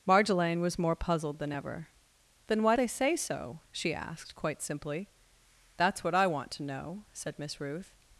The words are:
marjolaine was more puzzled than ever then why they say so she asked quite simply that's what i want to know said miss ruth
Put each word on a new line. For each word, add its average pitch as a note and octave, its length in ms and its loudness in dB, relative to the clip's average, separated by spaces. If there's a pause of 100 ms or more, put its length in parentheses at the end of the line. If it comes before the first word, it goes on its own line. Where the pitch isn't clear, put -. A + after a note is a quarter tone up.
marjolaine F3+ 540 4
was F3 180 0
more E3 160 2
puzzled D#3 440 -2
than D3 120 -4
ever C#3 400 -8 (580)
then G#3+ 160 2
why A3 140 6
they B3 120 4
say C#4 300 2
so - 440 -6 (100)
she - 220 -2
asked - 420 -8
quite - 260 -4
simply D3+ 480 -6 (680)
that's F#3 260 2
what E3+ 120 0
i F#3+ 120 6
want C#3+ 240 -2
to - 120 -8
know C#3+ 500 -8
said - 260 -8
miss D3 200 -8
ruth D3+ 340 -8 (260)